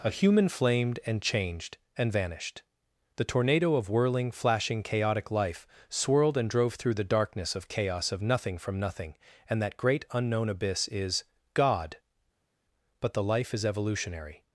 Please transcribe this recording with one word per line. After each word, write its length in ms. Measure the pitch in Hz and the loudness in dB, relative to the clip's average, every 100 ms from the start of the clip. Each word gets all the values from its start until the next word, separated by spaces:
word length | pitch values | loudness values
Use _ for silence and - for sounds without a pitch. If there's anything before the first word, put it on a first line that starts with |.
A 60 | 110 | -4
human 400 | - 196 208 190 | 2 6 6 4
flamed 500 | - 123 120 120 117 | 2 2 4 0 -2
and 160 | - 110 | -2 -2
changed 560 | - 110 92 82 - - _ | 0 0 -2 -6 -12 -16 _
and 160 | - 117 | -2 0
vanished. 520 | 101 90 80 - - _ _ _ _ _ - | 0 -2 -6 -12 -12 _ _ _ _ _ -4
The 60 | |
tornado 520 | 120 127 123 160 170 | 0 2 4 4 4
of 140 | 143 98 | 0 2
whirling, 420 | 113 127 123 123 | 2 2 0 -4
flashing, 500 | - 123 113 - 113 | 0 2 2 0 -4
chaotic 480 | - 110 107 107 - | -2 0 2 0 0
life 380 | 107 95 82 - - _ | 0 0 -4 -16 -20 _
swirled 480 | - - 139 151 139 | -4 2 4 4 2
and 120 | 113 | 2
drove 240 | 120 120 | 2 2
through 220 | - 123 | 0 -2
the 80 | 110 | 0
darkness 520 | 95 110 104 107 85 | 2 2 2 -2 -6
of 120 | 95 - | -6 -4
chaos 440 | - 98 90 - | -2 -2 -2 -4
of 120 | 95 | -4
nothing 360 | 107 127 - 90 | 0 0 -2 -6
from 220 | - 98 | -4 -4
nothing 360 | 98 - 80 - - - _ | -4 -6 -12 -14 -20 -20 _
and 120 | 110 | -2
that 140 | 104 - | -2 0
great, 300 | 127 151 - | 0 0 -2
unknown 360 | 123 123 113 110 | -4 0 0 -2
abyss 400 | 95 98 92 - | -2 -2 -2 -4
is 360 | 101 95 - - _ _ | -4 -2 -4 -6 _ _
God! 460 | - 139 98 80 - _ _ _ _ _ _ _ _ _ _ | 0 2 2 -4 -14 _ _ _ _ _ _ _ _ _ _
But 140 | 120 | -2
the 100 | - | 0
life 300 | 101 113 127 | 0 0 0
is 100 | 113 | -2
EVOLUTIONARY. 800 | 107 104 104 104 - 85 76 - _ | -2 0 -2 -2 -4 -8 -12 -16 _